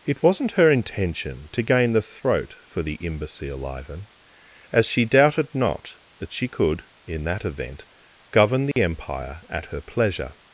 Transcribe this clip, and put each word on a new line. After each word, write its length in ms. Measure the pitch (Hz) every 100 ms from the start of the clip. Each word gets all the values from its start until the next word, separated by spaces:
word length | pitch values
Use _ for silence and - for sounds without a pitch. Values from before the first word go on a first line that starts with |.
It 200 | - 139
wasn't 300 | 170 190 254
her 180 | - 165
intention 760 | 135 - - 92 78 - 64 76
to 100 | -
gain 300 | 113 127 120
the 100 | 113
throat 540 | - - 131 90 - -
for 160 | - -
the 140 | 78
imbecile 680 | - 85 78 73 - 71 67
Ivan, 420 | 67 65 69 76 101 _ - - - - -
as 160 | 117 110
she 180 | -
doubted 480 | 113 135 147 151 143
not 400 | 131 117 - - - _ -
that 120 | 82
she 160 | - -
could, 380 | - 82 78 - _ -
in 180 | 80 78
that 180 | 92
event, 420 | 95 67 62 71 - _ - _ _
govern 340 | 113 104 127 139
the 160 | 139
empire 600 | 90 80 - 67 65 76 -
at 180 | 82 -
her 140 | 71
pleasure. 520 | - - 107 90 65 - _